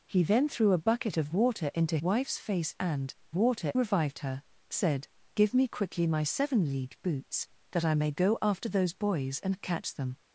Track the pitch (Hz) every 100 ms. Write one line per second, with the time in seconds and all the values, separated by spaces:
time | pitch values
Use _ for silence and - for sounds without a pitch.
0 | _ 185 165 220 294 - 214 180 220 233
1 | 220 165 151 175 247 - 151 - 160 156
2 | 165 220 269 - - 185 160 - 180 139
3 | 135 - - 170 233 233 156 254 240 185
4 | 147 - 135 135 _ - _ - 175 139
5 | - _ _ - 208 254 262 - 190 -
6 | 170 156 151 - 285 247 151 135 131 -
7 | 185 139 - - - - _ 170 165 156
8 | 151 147 185 220 208 190 220 190 180 -
9 | 208 165 131 135 190 190 - 165 - -
10 | 131 131 _